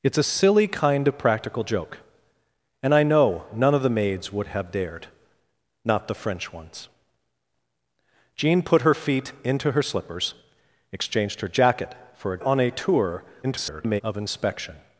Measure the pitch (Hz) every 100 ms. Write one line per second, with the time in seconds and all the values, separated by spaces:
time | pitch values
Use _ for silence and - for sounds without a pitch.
0 | 139 151 - - 196 208 208 - 147 143
1 | 143 - 123 110 120 123 110 104 80 -
2 | - _ _ _ _ _ _ _ 135 151
3 | 151 151 123 85 - 107 135 143 131 110
4 | 101 95 - 101 98 101 90 98 87 82
5 | - _ _ _ _ _ _ _ 110 107
6 | - 104 110 90 - 85 82 - - _
7 | _ _ _ _ _ _ _ _ _ _
8 | _ _ _ - 147 175 175 165 139 143
9 | - 135 131 - 123 135 151 131 - 92
10 | - 87 - - _ _ _ _ _ 95
11 | - 110 104 - 95 - 123 123 - -
12 | - _ 101 92 135 135 123 - - 160
13 | 95 90 - - 131 131 - 76 113 104
14 | 110 104 104 - 104 - - 76 _